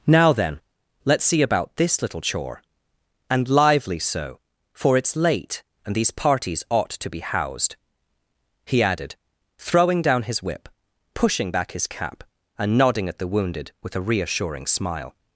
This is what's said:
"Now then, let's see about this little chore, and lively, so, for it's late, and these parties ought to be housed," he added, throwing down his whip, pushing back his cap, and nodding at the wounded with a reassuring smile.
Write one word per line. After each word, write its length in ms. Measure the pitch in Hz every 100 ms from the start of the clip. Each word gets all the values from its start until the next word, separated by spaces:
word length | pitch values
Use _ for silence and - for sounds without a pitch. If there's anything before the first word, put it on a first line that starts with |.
| -
"Now 260 | 160 165
then, 260 | 113 85 76 _ _ _ _
let's 200 | 135 143
see 160 | - 165
about 340 | 135 95 -
this 260 | - 170 -
little 200 | 117 87
chore, 420 | - 92 65 58 _ _ _ _ _ _ _
and 180 | 127 123
lively, 520 | 139 151 147 - 85
so, 400 | - 87 71 60 _ _ _
for 240 | - 143 131
it's 180 | -
late, 480 | 156 170 113 - - _ _
and 100 | -
these 160 | 104 113
parties 520 | - 151 131 - 80 -
ought 200 | 117 -
to 200 | - 90
be 100 | 82
housed," 560 | - 95 71 65 - - _ _ _ _ _ _ _ _
he 160 | - 127
added, 340 | 101 90 71 - _ _ _ _
throwing 420 | - 175 180 180
down 220 | 156 127
his 180 | 117 113
whip, 280 | 92 - - _ _ _ _
pushing 380 | - 226 - 95
back 220 | 90 87
his 120 | 113
cap, 380 | - - 85 - - _ _ -
and 220 | 104 117
nodding 300 | 131 113 92
at 100 | -
the 80 | 90
wounded 460 | 104 92 80 71 _
with 120 | 95
a 60 | 95
reassuring 640 | 95 113 82 - 87 71
smile. 500 | 65 - 87 80 65 _ _